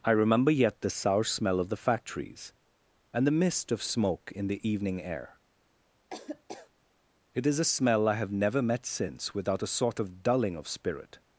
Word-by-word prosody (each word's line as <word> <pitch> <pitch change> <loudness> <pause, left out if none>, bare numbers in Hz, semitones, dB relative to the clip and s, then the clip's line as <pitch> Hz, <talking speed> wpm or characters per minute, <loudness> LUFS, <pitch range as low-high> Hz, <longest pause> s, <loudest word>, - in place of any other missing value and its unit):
I 115 - +3
remember 110 +5 +5
yet 125 - +3
the - - -1
sour - - +1
smell 95 -1 +1
of 90 - -2
the - - -3
factories - - -4 0.6
and 120 +4 +2
the 150 +2 +4
mist 175 -1 +1
of - - -1
smoke - - -1
in 100 0 -4
the 100 +2 -4
evening 100 -4 -2
air. 85 -3 -9 1.9
It 125 +4 0
is 145 0 +2
a 165 - +2
smell 120 -8 +4
I 105 - +4
have 105 -2 -4
never 105 +7 +1
met 120 0 -1
since 60 - -4
without 100 0 -2
a 100 - -2
sort 120 -2 0
of 95 -4 -6
dulling 120 -7 +1
of 75 - -11
spirit. - - -7
110 Hz, 180 wpm, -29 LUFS, 100-125 Hz, 1.9 s, remember